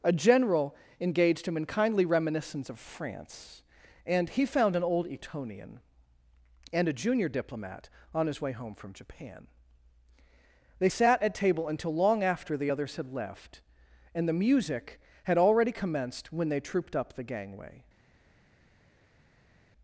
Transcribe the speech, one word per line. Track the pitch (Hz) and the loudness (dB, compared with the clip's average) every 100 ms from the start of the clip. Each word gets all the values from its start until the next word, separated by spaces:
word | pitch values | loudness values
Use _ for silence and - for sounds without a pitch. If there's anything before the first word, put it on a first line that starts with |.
A | 175 | 2
general | 170 185 254 247 165 143 - - _ | 4 6 6 6 2 0 -8 -20 _
engaged | 180 170 170 160 - | 0 4 4 4 0
him | 160 | -4
in | |
kindly | 156 - 220 208 | -2 2 2 4
reminiscence | 170 165 160 156 - 151 127 | 4 4 2 -2 -4 -8 -8
of | 113 | -12
France, | - - 147 98 - - - - _ - - - | -14 -10 -8 -8 -12 -16 -18 -20 _ -20 -20 -16
and | - 180 175 | -2 0 2
he | - | 0
found | 269 285 214 | 2 4 4
an | 175 | 2
old | 175 175 175 | 2 0 0
Etonian, | 135 - 151 123 101 107 117 _ _ _ _ _ _ _ - - | -8 -8 -8 -8 -10 -14 -18 _ _ _ _ _ _ _ -20 -6
and | 165 170 | 0 0
a | |
junior | 127 196 254 165 | 0 0 0 0
diplomat | 131 - 117 95 92 - - - | -2 -6 -8 -8 -12 -16 -20 -6
on | 160 160 | -2 0
his | 143 | -2
way | 139 | -6
home | 117 117 | -6 -10
from | 101 98 | -12 -14
Japan. | 95 98 - - - - _ _ _ - _ - _ _ - _ _ _ - | -16 -18 -16 -14 -16 -20 _ _ _ -20 _ -20 _ _ -20 _ _ _ 0
They | 185 | 0
sat | - 233 247 | 4 4 4
at | 208 | 0
table | - 196 160 160 | 0 0 0 -2
until | 156 165 | -4 -4
long | 160 196 226 | 2 2 2
after | 185 175 - | 0 -2 -4
the | 147 143 | -4 -2
others | 139 139 - | -2 -4 -6
had | 131 | -8
left, | 131 98 95 - - _ _ _ - _ | -6 -8 -10 -20 -20 _ _ _ -20 _
and | 170 165 | -4 -2
the | |
music | 170 214 277 160 123 - - _ - | 0 4 2 2 -6 -8 -20 _ -10
had | - 170 | 0 4
already | 185 220 233 | 6 6 2
commenced | - 196 151 123 - - | 0 -4 -2 -4 -8 -8
when | 160 160 | -4 0
they | 143 | -2
trooped | - 185 - 151 | -2 -4 -2 -4
up | 120 | -4
the | - | -8
gangway. | 123 117 98 98 - - _ _ _ _ _ _ _ _ _ _ _ _ _ _ _ _ _ _ _ _ | -8 -8 -8 -12 -16 -20 _ _ _ _ _ _ _ _ _ _ _ _ _ _ _ _ _ _ _ _